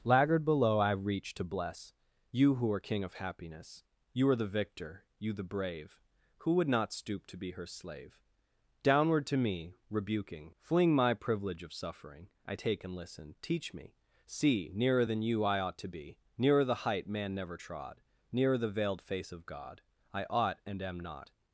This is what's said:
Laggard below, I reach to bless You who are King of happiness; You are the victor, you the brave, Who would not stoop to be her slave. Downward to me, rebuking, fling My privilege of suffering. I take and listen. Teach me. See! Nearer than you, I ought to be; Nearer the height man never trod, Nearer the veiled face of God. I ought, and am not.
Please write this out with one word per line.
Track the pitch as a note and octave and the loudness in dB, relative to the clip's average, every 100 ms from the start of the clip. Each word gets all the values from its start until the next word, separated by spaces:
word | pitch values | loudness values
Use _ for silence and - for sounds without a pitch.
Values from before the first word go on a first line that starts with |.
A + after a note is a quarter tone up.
Laggard | A#2 B2+ D3+ E3 | 6 4 6 4
below, | D#3 D3 A2+ G#2+ | 4 4 4 4
I | G#2 | 4
reach | G2+ G2 G2 - | 2 0 -2 -4
to | - | -8
bless | F2 F#2 E2+ - - _ _ _ _ | -4 -4 -4 -8 -18 _ _ _ _
You | A#2+ C#3 | 4 6
who | B2+ A#2 | 6 2
are | G2+ | 0
King | - G#2+ | -2 -2
of | F#2 | -2
happiness; | - F#2+ - E2 D#2+ - - _ _ _ | -6 -8 -8 -12 -12 -16 -20 _ _ _
You | B2 C3+ | 2 4
are | |
the | A#2+ G#2 | 4 2
victor, | G#2 G2+ - E2+ F#2+ _ _ | 0 -2 -6 -12 -12 _ _
you | G#2+ | -6
the | G2+ | -4
brave, | F#2 G2 F#2 E2 D2+ - _ _ _ _ | -4 -4 -4 -6 -12 -20 _ _ _ _
Who | E3 | 0
would | F3 D#3+ | 2 4
not | A#2+ G#2+ | 2 0
stoop | - - G2 - | -6 -6 -6 -8
to | F2+ | -8
be | F#2 | -8
her | F2+ E2+ | -8 -12
slave. | - F2 C#2+ - _ _ _ _ _ _ _ | -12 -12 -12 -14 _ _ _ _ _ _ _
Downward | C3+ C#3+ D#3 D#3 C#3 | 4 4 4 2 2
to | C#3 | 0
me, | A#2 F2+ E2 - _ | 2 0 -6 -14 _
rebuking, | G#2 G2 G#2+ G2 D#2+ E2 - | -4 0 -4 -4 -12 -14 -20
fling | - E3+ E3+ | 0 4 6
My | D3 B2 | 6 4
privilege | A2+ - G#2+ G2 E2+ | 2 0 0 -2 -6
of | E2+ | -10
suffering. | - F2 - D#2 C#2+ F#2 _ - | -8 -8 -8 -16 -18 -20 _ -10
I | |
take | G2 A#2 G2+ | -4 -2 -2
and | F#2 | -4
listen. | F2+ E2+ - D2+ - | -8 -10 -12 -16 -14
Teach | - E3+ - | -4 -4 -4
me. | D#2 - _ _ _ | -12 -14 _ _ _
See! | - - D3+ A2+ D#2+ | -16 2 4 4 0
Nearer | F#2+ B2+ B2+ | 0 4 4
than | A#2 A2 | 4 0
you, | A2+ A2+ | 2 2
I | G#2 G2 | 2 2
ought | F#2 - | -2 -6
to | G2+ | -10
be; | E2+ D2 - _ - | -10 -14 -18 _ 0
Nearer | C3 C#3+ | 4 6
the | C3 B2 | 4 0
height | B2 G2 F#2+ | 0 -2 -2
man | G#2 G2+ | -4 -4
never | G2 F2+ | -4 -6
trod, | E2+ - D#2+ C2+ - _ _ _ | -10 -10 -10 -10 -14 _ _ _
Nearer | A#2+ C3+ C3 | 0 2 2
the | A2+ | 0
veiled | G2+ G2+ F#2 | 0 -2 -2
face | - F#2+ F#2 | -4 -6 -6
of | F2 - | -12 -12
God. | F2 C2 - _ _ _ | -12 -12 -16 _ _ _
I | G2 | -6
ought, | F#2+ A2+ G#2+ E2+ - | -2 0 0 -2 -8
and | G2 | -6
am | F#2+ F2+ | -6 -6
not. | E2+ C#2+ - _ _ | -8 -10 -16 _ _